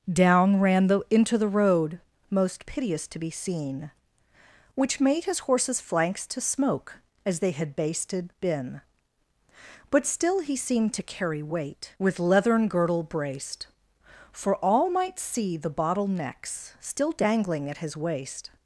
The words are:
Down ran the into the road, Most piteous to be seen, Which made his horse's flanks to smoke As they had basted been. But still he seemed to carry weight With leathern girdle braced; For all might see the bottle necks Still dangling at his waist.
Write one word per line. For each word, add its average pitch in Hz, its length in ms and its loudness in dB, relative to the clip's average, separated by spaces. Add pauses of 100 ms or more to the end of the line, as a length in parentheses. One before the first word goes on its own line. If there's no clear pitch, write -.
(100)
Down 180 480 6
ran 190 280 4
the 196 140 4 (100)
into 226 260 4
the 214 100 2
road, 180 520 2 (320)
Most 190 340 0
piteous 202 420 -4
to - 120 -12
be 165 100 -4
seen, 156 640 -6 (840)
Which 269 260 -2
made 285 260 2
his 370 140 -2
horse's 247 400 0
flanks 170 480 -2
to - 140 -8
smoke - 600 -2 (240)
As 180 140 -2
they 190 120 0
had 147 240 -6
basted 175 560 -4 (100)
been. 139 400 -4 (1080)
But 285 160 4
still 359 340 0
he 285 140 -4
seemed 226 400 0
to - 80 -6
carry 156 400 -4
weight 151 560 -6
With 190 200 2
leathern 202 480 4
girdle 170 360 0
braced; - 640 -8 (640)
For - 240 -2
all 233 340 2
might 370 300 -2
see 196 360 -4
the 160 140 -6
bottle 170 380 0
necks - 720 -6
Still - 320 -2
dangling 202 580 0
at 143 80 -10
his 151 180 -8
waist. 151 560 -6 (140)